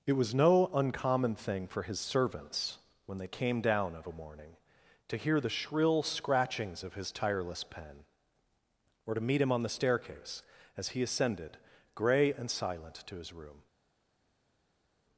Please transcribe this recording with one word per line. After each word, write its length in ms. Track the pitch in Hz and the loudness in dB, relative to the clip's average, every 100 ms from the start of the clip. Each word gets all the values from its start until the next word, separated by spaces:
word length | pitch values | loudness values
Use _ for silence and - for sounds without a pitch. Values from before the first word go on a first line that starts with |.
| - | 0
It 60 | |
was 200 | 135 113 | 2 2
no 340 | 127 160 185 180 | 6 8 8 6
uncommon 640 | 139 135 - 131 127 123 | 2 0 0 2 2 2
thing 320 | 107 - 95 92 | -2 -4 -4 -4
for 160 | - | -6
his 160 | 92 92 | -4 -6
servants, 800 | - 131 127 85 - - - - _ _ | 0 2 2 -2 -8 -6 -6 -8 _ _
when 140 | - 95 | -12 -10
they 80 | 92 | -8
came 340 | - 123 120 | -2 0 2
down 340 | 110 104 95 | 2 2 0
of 120 | 82 87 | -6 -10
a 40 | |
morning, 440 | 80 78 76 78 82 _ _ _ _ - | -12 -12 -14 -18 -20 _ _ _ _ -8
to 80 | 113 | -4
hear 220 | 147 156 | 2 2
the 100 | 117 | 2
shrill 520 | - - 151 160 160 | -4 -2 2 4 4
scratchings 840 | 143 - - 131 127 - 104 82 | 0 -4 2 2 2 -2 -4 -6
of 120 | 92 | -8
his 160 | 101 92 | -8 -8
tireless 520 | - 107 98 90 85 | -2 0 0 -2 -6
pen, 420 | - - 76 71 73 _ _ _ _ _ _ _ _ _ | -10 -12 -14 -18 -20 _ _ _ _ _ _ _ _ _
or 80 | - | -4
to 80 | 110 | -2
meet 200 | 113 139 | 2 2
him 100 | 135 | 4
on 100 | 120 | 2
the 80 | 113 | 0
staircase 720 | - 131 120 - 73 - - _ - - | 0 2 2 0 -14 -14 -14 _ -20 -16
as 140 | - - | -10 -6
he 140 | 127 | -2
ascended, 540 | 120 - 127 90 80 - - - _ | -2 0 0 0 -8 -14 -20 -20 _
grey 400 | - 113 135 143 | 0 2 6 4
and 160 | 135 120 | 2 -6
silent, 460 | - 101 85 80 - | -4 -4 -4 -10 -14
to 120 | - 90 | -12 -12
his 140 | 80 | -12
room. 300 | 85 73 73 _ _ _ _ _ _ _ _ _ _ _ _ _ _ _ | -12 -16 -18 _ _ _ _ _ _ _ _ _ _ _ _ _ _ _